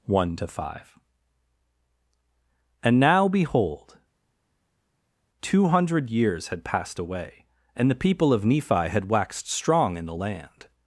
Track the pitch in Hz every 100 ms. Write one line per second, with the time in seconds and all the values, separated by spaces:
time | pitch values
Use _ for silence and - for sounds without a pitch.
0 | - 98 87 85 87 - 76 76 - _
1 | _ _ _ _ _ _ _ _ _ _
2 | _ _ _ _ _ _ _ _ 113 123
3 | 143 185 196 196 165 131 90 73 _ _
4 | _ _ _ _ _ _ _ _ _ _
5 | _ _ _ _ - 190 185 180 175 165
6 | 127 113 110 82 - 85 - 95 - -
7 | 85 90 85 - _ _ _ - 127 127
8 | 185 180 156 117 107 147 - 92 82 104
9 | 95 107 95 - - - - 165 117 87
10 | 82 85 101 92 71 _ - _